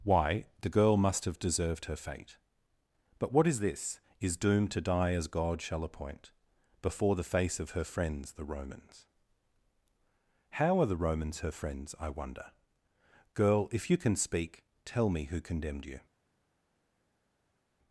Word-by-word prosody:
Why, 95 0 +4 0.2
the - - -2
girl 105 -1 +6
must 95 -2 +3
have 90 - -3
deserved 85 -2 0
her - - -5
fate. - - -12 0.8
But - - -3
what 160 +3 +8
is 155 -10 +3
this? 100 -1 -2 0.2
'Is 90 -3 -1
doomed 100 0 +3
to - - -1
die 90 -1 +2
as 85 -3 -1
God 85 0 -1
shall 80 0 -4
appoint - - -11 0.5
before 100 -1 +1
the 90 - -5
face 90 0 +1
of - - -6
her - - -2
friends, 80 -3 -4
the 75 - -10
Romans.' 70 -3 -11 1.5
How 175 +5 +4
are 165 - +6
the 90 -4 -2
Romans 80 -2 -1
her - - -4
friends, 70 -1 -8
I - - -5
wonder? 65 -3 -10 0.8
Girl, 105 -2 +4
if 115 - -3
you 175 - +6
can 105 -7 +2
speak, 85 -1 -1 0.2
tell 115 -3 +1
me 80 -5 -2
who 85 +1 -5
condemned 75 -4 -6
you." 65 -1 -12
90 Hz, 155 wpm, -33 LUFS, 80-100 Hz, 1.5 s, what